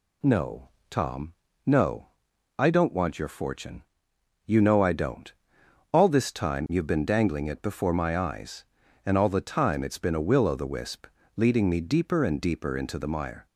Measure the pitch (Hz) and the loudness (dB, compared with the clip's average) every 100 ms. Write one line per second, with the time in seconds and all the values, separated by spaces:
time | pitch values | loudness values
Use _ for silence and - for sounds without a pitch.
0 | _ _ 143 107 65 57 - _ _ 120 | _ _ 2 2 0 -8 -16 _ _ -4
1 | 69 64 80 _ _ _ - 139 80 55 | -4 -6 -12 _ _ _ 2 4 2 -2
2 | - _ _ _ _ - 151 170 170 90 | -14 _ _ _ _ 0 2 4 2 0
3 | 87 80 76 - 69 65 - - _ _ | -2 -4 -10 -6 -8 -8 -12 -16 _ _
4 | _ _ _ _ - 110 104 104 95 80 | _ _ _ _ 0 4 6 6 4 2
5 | 73 60 - _ _ _ _ _ _ 156 | -4 -6 -18 _ _ _ _ _ _ 4
6 | 196 143 - - 85 69 78 87 78 80 | 6 4 0 -4 -4 -2 -2 -2 0 0
7 | 76 107 107 73 76 71 104 - 95 85 | 2 2 2 0 -4 -6 -8 -2 -2 0
8 | 82 85 87 53 - - _ _ _ _ | 0 -2 -4 -8 -14 -18 _ _ _ _
9 | - 98 101 92 - - 127 71 67 - | 0 2 4 0 -2 -2 0 0 -4 -4
10 | 92 80 80 139 95 67 69 67 62 - | -4 -2 2 2 2 -2 -6 -6 -10 -14
11 | - _ _ - 120 117 98 85 85 160 | -20 _ _ 0 2 4 2 0 0 -2
12 | 170 175 117 71 90 78 71 67 65 76 | 0 -2 0 0 -2 -4 -4 -6 -6 -6
13 | 73 78 69 57 _ | -6 -6 -6 -12 _